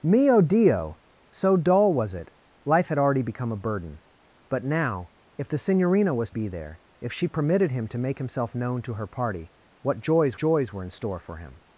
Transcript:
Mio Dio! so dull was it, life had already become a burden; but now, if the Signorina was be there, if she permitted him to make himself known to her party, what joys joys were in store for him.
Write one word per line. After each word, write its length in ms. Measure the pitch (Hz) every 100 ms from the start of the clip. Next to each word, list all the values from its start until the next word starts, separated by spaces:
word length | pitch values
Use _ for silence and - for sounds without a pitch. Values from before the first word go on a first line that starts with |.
Mio 380 | 156 226 277 240
Dio! 560 | 156 214 208 98 78 78 _ _ _
so 260 | - 190
dull 380 | 185 156 185 208
was 220 | 143 104
it, 160 | 90 80 _ _ _
life 240 | - 160 175
had 80 | 147
already 240 | 139 139
become 300 | 117 107 120
a 40 |
burden; 440 | 107 107 104 85 76 _ _ _ _ _
but 140 | 131
now, 480 | 131 156 143 95 87 _ _ -
if 100 | 139
the 120 | 156
Signorina 560 | - 185 180 190 202
was 160 | 123 113
be 180 | 110 107
there, 340 | 87 76 78 _ _
if 120 | 120
she 140 | - 180
permitted 460 | 160 147 185 185
him 160 | 127 113
to 100 | 120
make 220 | 127 139
himself 340 | 131 - 120
known 280 | 120 123 123
to 100 | 117
her 140 | 110 104
party, 440 | - 120 92 80 _ _ _
what 180 | 131 120
joys 380 | 147 160 147
joys 380 | 110 156 160 123
were 100 | 101
in 60 | 92
store 320 | - 110 90
for 160 | - 82
him. 240 | 80 62 _